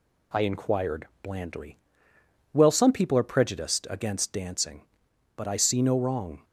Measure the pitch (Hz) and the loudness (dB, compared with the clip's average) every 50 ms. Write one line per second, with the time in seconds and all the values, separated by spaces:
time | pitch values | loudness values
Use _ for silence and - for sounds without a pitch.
0 | _ _ _ _ _ _ - 107 107 101 98 - - - 107 95 92 85 76 80 | _ _ _ _ _ _ -2 -2 0 0 -2 -4 -2 -2 -2 0 0 -4 -6 -8
1 | - - _ _ - 98 95 95 90 82 78 - 73 73 - _ _ _ _ _ | -10 -18 _ _ -10 -8 -8 -8 -8 -8 -10 -12 -14 -14 -18 _ _ _ _ _
2 | _ _ _ _ _ _ _ _ _ _ - 139 151 151 - - 240 254 254 - | _ _ _ _ _ _ _ _ _ _ 6 6 6 8 8 6 4 4 4 4
3 | 190 - 139 123 120 - - 135 123 - 101 82 80 - - - - - 98 90 | 0 2 2 2 2 2 2 2 2 2 0 -8 -6 -6 -6 -6 -6 -8 -8 -6
4 | - 107 101 92 - - - 101 92 90 87 - - 80 73 73 _ _ _ _ | -4 -4 -4 -4 -6 -6 -6 -8 -8 -6 -6 -6 -6 -6 -8 -18 _ _ _ _
5 | _ _ _ _ _ _ _ - 107 101 101 101 - - 127 123 127 131 127 127 | _ _ _ _ _ _ _ -10 -6 -6 -2 0 0 0 2 2 2 2 2 2
6 | 123 127 131 123 98 85 73 - _ _ | 0 -2 -4 -4 -6 -8 -12 -16 _ _